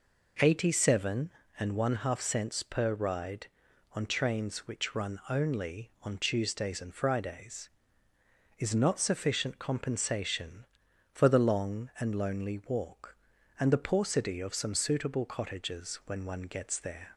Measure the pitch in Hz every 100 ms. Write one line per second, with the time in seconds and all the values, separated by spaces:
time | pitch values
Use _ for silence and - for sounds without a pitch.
0 | _ _ _ - 147 160 175 - - 113
1 | 98 104 160 - _ - 104 101 117 117
2 | 135 127 - 117 107 - - - 113 107
3 | 101 90 87 104 - _ _ _ _ -
4 | 107 - 127 113 107 - - 110 - 113
5 | 101 98 - 135 156 120 85 90 117 _
6 | 104 98 - 117 107 - 101 92 90 -
7 | 135 127 92 82 - - - _ _ _
8 | _ _ _ _ _ _ 110 110 143 190
9 | - 180 151 - 131 - - 131 - 117
10 | - 110 92 - 85 90 - _ _ _
11 | _ - 135 127 117 101 98 104 123 -
12 | 117 104 98 98 98 101 - 123 82 -
13 | - - _ _ _ - 135 143 - 190
14 | 202 143 110 90 95 - 110 98 - 151
15 | 139 131 120 - 107 95 - 87 - -
16 | - 98 92 92 92 95 - - 92 85
17 | 87